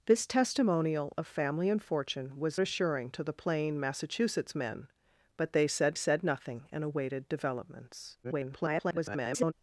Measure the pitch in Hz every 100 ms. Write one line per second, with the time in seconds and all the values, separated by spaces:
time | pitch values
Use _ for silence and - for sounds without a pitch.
0 | - 226 - 254 254 - 226 165 160 156
1 | 143 - 160 - 143 151 185 214 - 156
2 | 139 143 131 135 156 165 190 - 175 139
3 | 123 - 156 - 180 160 151 147 139 135
4 | 151 - 226 - - 151 120 110 131 _
5 | _ _ _ - 160 156 147 - 147 151
6 | - 151 170 135 - 117 - 156 151 147
7 | 131 135 135 151 139 123 - - 123 -
8 | - - 123 147 131 139 165 156 180 170
9 | 156 135 120 147 165 -